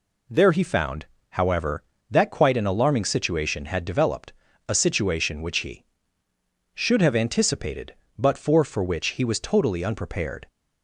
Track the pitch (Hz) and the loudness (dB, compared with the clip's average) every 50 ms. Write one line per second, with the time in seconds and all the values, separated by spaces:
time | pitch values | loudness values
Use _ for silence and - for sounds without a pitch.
0 | _ _ _ _ _ _ 117 143 190 196 156 175 180 - - 95 78 67 67 78 | _ _ _ _ _ _ 4 6 6 6 6 4 0 0 0 0 0 0 -4 -8
1 | - _ _ _ _ _ - - 92 92 90 85 80 76 73 76 _ _ _ _ | -10 _ _ _ _ _ -2 0 2 2 2 0 0 -2 -4 -4 _ _ _ _
2 | _ _ 107 151 208 202 - - 156 135 127 120 104 98 92 107 123 147 147 117 | _ _ 2 2 2 2 2 2 4 4 4 2 0 0 0 2 2 2 2 0
3 | 95 - - 120 - - 90 78 78 76 - 78 73 78 90 92 87 87 87 - | 0 0 -2 -2 -2 -2 -2 -2 -2 -2 -4 -6 -6 -6 -6 -4 -4 -2 0 0
4 | 156 120 67 64 - - - _ _ _ _ _ _ - 107 - - 175 - - | 0 0 -2 -6 -10 -20 -20 _ _ _ _ _ _ -4 -2 0 0 0 0 0
5 | 110 95 85 80 - - 78 76 80 87 - - - 69 57 _ _ _ _ _ | 0 0 0 -2 -2 -4 -6 -6 -8 -4 -4 -4 -6 -6 -12 _ _ _ _ _
6 | _ _ _ _ _ _ _ _ _ _ _ _ _ _ _ - - - 233 233 | _ _ _ _ _ _ _ _ _ _ _ _ _ _ _ -6 0 0 2 4
7 | 180 151 117 113 113 113 - 220 214 - 139 - - 78 65 69 62 - - _ | 4 4 4 2 0 0 0 0 0 0 -2 -4 -6 -8 -8 -8 -12 -14 -18 _
8 | _ _ _ - 110 139 135 - - - 151 165 147 - - 110 92 90 87 80 | _ _ _ 0 2 2 2 2 0 2 4 4 2 2 -2 -4 -2 -2 -2 -2
9 | - - - - 127 117 107 - - - - 214 160 117 90 85 85 104 110 - | -4 -6 -2 -2 -2 -2 -2 -4 -4 0 0 2 2 2 -2 -2 -2 -4 -4 -4
10 | 87 - - 92 82 71 - - - _ _ _ _ _ _ _ | -6 -8 -4 -4 -4 -4 -6 -10 -14 _ _ _ _ _ _ _